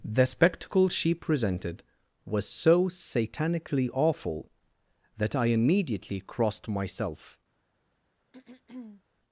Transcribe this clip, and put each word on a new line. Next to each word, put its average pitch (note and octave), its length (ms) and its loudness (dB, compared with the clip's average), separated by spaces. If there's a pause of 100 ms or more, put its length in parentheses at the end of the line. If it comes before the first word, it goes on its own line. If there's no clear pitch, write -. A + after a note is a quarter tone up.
"The A#2+ 220 4
spectacle F#3 640 2
she - 260 0
presented G#2 680 -2 (420)
was G#2 220 -2
so F3 380 4
satanically D#3 1080 -2
awful C3+ 580 -2 (680)
that G#2+ 180 -2
I A#2+ 120 2
immediately A#2 760 2
crossed - 480 -2
myself. G2 720 -6 (1900)